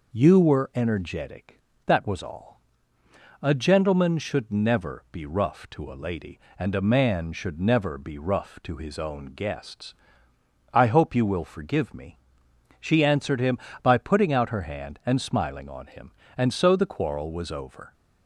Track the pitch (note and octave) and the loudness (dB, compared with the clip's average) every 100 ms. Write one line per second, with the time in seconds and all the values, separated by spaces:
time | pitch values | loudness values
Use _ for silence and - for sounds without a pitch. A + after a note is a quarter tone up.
0 | _ A2 D3 F#3+ E3 C3+ C3+ B2+ A#2 G#2+ | _ 4 8 8 8 4 0 -2 0 0
1 | F2 E2+ C#2 - _ _ _ _ - D#3 | -2 -8 -8 -14 _ _ _ _ 2 2
2 | - F#2 D2+ - - _ _ _ _ _ | 2 -6 -8 -14 -18 _ _ _ _ _
3 | _ - - - C#3+ C#3+ A#2 G3 G3 F3+ | _ -20 -20 -4 0 0 4 4 4 2
4 | F3 E3 - C#3+ A2 G#2 G#2+ A#2 E2 C2 | 2 0 -2 -4 -2 0 2 0 -2 -12
5 | _ F2 D2 F2 G2 - - - C#2 C2+ | _ -12 -6 -2 -2 -4 -18 -14 -12 -8
6 | D#2 E2 - - _ - F#2 G2 G2 B2+ | -8 -8 -10 -20 _ -6 -4 0 2 4
7 | B2+ F2+ E2 E2 F#2+ D#2 G2 B2 F2+ C#2+ | 2 0 -4 -8 -8 -2 2 2 0 -8
8 | D2+ D2 D#2 F#2+ - - - D2+ D#2 D2+ | -12 -8 -2 -2 -4 -16 -12 -10 -10 -8
9 | D#2 D2 C#2 C2+ G2+ E2+ - - - _ | -8 -8 -14 -8 -8 -8 -12 -18 -20 _
10 | _ _ _ _ _ _ _ A2+ A#2+ C#3+ | _ _ _ _ _ _ _ 2 4 4
11 | D#3+ B2 G#2+ F#2 D#2 - D2+ D3 C3 C2 | 4 2 0 0 -4 -12 -4 -4 -4 -10
12 | C2+ - _ _ _ _ _ _ - D#3+ | -18 -20 _ _ _ _ _ _ 0 4
13 | D3 D3 - C3 B2+ B2+ - - B2+ B2 | 4 2 0 0 0 -2 -8 -2 4 4
14 | - G3+ F#3+ C3+ A#2 A2 D2+ C#2+ C#2+ E2+ | 4 2 2 2 0 -4 -6 -10 -12 -8
15 | - C3 - A2+ D2 C#2 C#2 C2 - - | -2 -2 0 -2 -2 -8 -14 -16 -16 -20
16 | C2 _ _ - B2+ - F3+ F#3 F#3+ - | -20 _ _ -2 -2 2 2 4 0 -2
17 | E2 D2 D#2 E2+ E2+ D2+ B1+ - - _ | -4 -4 -6 -6 -8 -8 -12 -16 -20 _
18 | _ _ | _ _